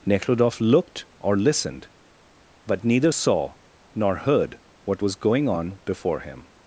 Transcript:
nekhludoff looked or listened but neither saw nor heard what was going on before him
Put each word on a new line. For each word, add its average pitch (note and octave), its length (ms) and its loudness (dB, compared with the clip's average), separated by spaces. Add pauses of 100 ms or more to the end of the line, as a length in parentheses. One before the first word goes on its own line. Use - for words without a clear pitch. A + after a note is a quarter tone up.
nekhludoff A#2 540 2
looked A#2+ 460 2 (140)
or G2+ 180 0
listened G2 500 -2 (760)
but G2 180 -4
neither B2+ 280 2
saw F2 440 0 (400)
nor G2 220 0
heard F#2+ 420 0 (260)
what G2 200 -2
was G2+ 140 -2
going B2+ 320 0
on F2+ 380 -4
before F2 340 -4
him B1+ 300 -16 (160)